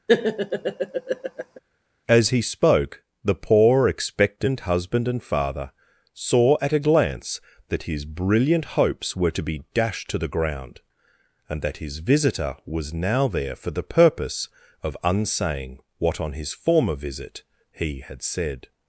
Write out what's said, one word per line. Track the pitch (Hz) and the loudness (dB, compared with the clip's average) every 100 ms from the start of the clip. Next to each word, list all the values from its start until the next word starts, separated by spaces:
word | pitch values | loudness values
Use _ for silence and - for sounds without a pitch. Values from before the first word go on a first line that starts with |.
| - 226 220 214 202 - 160 - - - - - - - - - _ _ _ _ - | 4 2 2 -4 -6 -4 -6 -6 -6 -6 -6 -8 -8 -12 -16 -18 _ _ _ _ 4
As | 117 113 | 4 4
he | 123 | 0
spoke, | - - 165 92 71 - _ _ | -2 2 4 4 2 -8 _ _
the | 101 | -2
poor | 92 - 110 113 131 117 | -2 4 6 8 6 4
expectant | - - - 101 _ 113 135 | 0 -8 2 0 _ -2 -2
husband | - 90 90 120 120 | 0 -2 0 -2 -2
and | 123 | -4
father | - 73 69 71 67 _ _ _ _ | -2 -2 -2 -4 -10 _ _ _ _
saw | - - 123 120 147 | -12 2 4 4 4
at | 143 | 2
a | 147 | 0
glance | 143 160 90 65 - - _ _ _ | 4 4 2 -4 -10 -14 _ _ _
that | 87 | -6
his | - 76 | -4 -6
brilliant | 76 78 95 110 139 165 | -6 -4 2 2 4 0
hopes | - - 104 - - | 0 0 0 0 -8
were | 92 87 | 0 0
to | - | 0
be | 78 76 - | -4 -6 -4
dashed | 117 113 - - | -2 -2 -4 -8
to | 90 | -6
the | 80 | -4
ground, | 85 80 69 64 - _ _ _ _ _ _ _ | -2 -2 -4 -12 -18 _ _ _ _ _ _ _
and | 80 | -6
that | 73 - | -4 -6
his | 76 76 | -10 -6
visitor | 90 151 147 - 71 - | 0 2 2 -2 -6 -8
was | - 80 73 | -6 -6 -4
now | 82 92 127 135 | -4 -2 0 0
there | 85 67 | -2 -4
for | 64 - | -6 -6
the | 80 | -6
purpose | - - 165 - 69 - - _ _ _ | -2 4 4 4 -8 -8 -12 _ _ _
of | 80 73 | -8 -4
unsaying | 87 98 107 - 87 71 65 67 _ _ | 0 0 -2 -4 -4 -4 -8 -16 _ _
what | 82 80 | -2 -2
on | 78 | -6
his | 73 73 | -6 -10
former | - - 170 110 | -4 2 2 2
visit | 71 71 69 65 - _ _ _ | -4 -8 -8 -12 -16 _ _ _
he | - 80 67 | -6 -6 -6
had | - 67 | -12 -12
said. | - - 80 65 - _ | -8 -4 -4 -6 -14 _